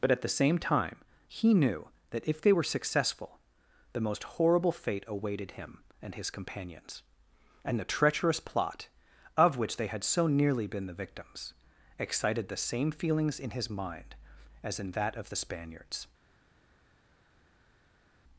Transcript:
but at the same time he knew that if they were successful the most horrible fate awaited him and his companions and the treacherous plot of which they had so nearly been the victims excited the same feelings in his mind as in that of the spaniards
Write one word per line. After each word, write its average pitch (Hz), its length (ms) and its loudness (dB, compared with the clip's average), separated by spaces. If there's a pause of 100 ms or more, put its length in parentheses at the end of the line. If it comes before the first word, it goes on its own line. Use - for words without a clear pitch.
but 131 100 4
at 123 100 2
the - 140 -2
same 147 220 4
time 120 400 0 (300)
he - 260 4
knew 123 340 4 (220)
that - 180 -4
if 151 140 0
they 208 100 8
were 175 140 6
successful - 760 -2 (540)
the 120 80 -4
most 107 240 -2
horrible 170 480 2
fate 101 340 -4
awaited 101 460 -4
him 82 320 -14 (180)
and 98 140 -10
his 101 140 -8
companions 92 720 -10 (640)
and 123 120 -2
the 95 60 -2
treacherous - 560 2
plot - 480 -2 (480)
of 160 220 6
which 113 180 -2
they 110 120 -2
had 107 180 -6
so 170 200 2
nearly 143 420 2
been 95 180 -4
the 92 160 -8
victims - 520 -12 (440)
excited 110 500 -2
the 98 80 -6
same 139 360 -2
feelings 156 480 0
in 131 100 -6
his 113 220 -6
mind 95 460 -8 (460)
as 104 160 -6
in 98 140 -6
that 107 240 -2
of 110 140 -10
the 101 60 -6
spaniards - 720 -10 (2250)